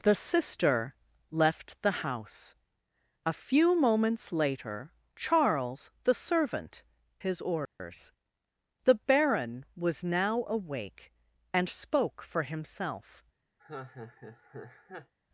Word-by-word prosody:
The 210 Hz, 0 st, +6 dB
Sister 140 Hz, -, +3 dB, 0.3 s
left 160 Hz, 0 st, +1 dB
the 205 Hz, -2 st, +1 dB
house. 125 Hz, -8 st, -7 dB, 0.7 s
A 160 Hz, -, +1 dB
few 325 Hz, -, +3 dB
moments 225 Hz, -4 st, +2 dB
later, 135 Hz, -6 st, -3 dB, 0.2 s
Charles, 140 Hz, -, +1 dB
the 250 Hz, -, +5 dB
servant, 325 Hz, 0 st, -1 dB, 0.3 s
his 185 Hz, -2 st, -3 dB
orders. 95 Hz, -, -6 dB, 0.7 s
The 255 Hz, -, +8 dB
Baron 215 Hz, -, +2 dB
was 175 Hz, -1 st, -1 dB
now 195 Hz, +7 st, 0 dB
awake, 145 Hz, -, -7 dB, 0.4 s
and 180 Hz, -1 st, +2 dB
spoke 285 Hz, -5 st, 0 dB
for 165 Hz, -, -2 dB
himself. 155 Hz, +1 st, -7 dB
175 Hz, 90 wpm, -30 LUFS, 135-230 Hz, 0.7 s, The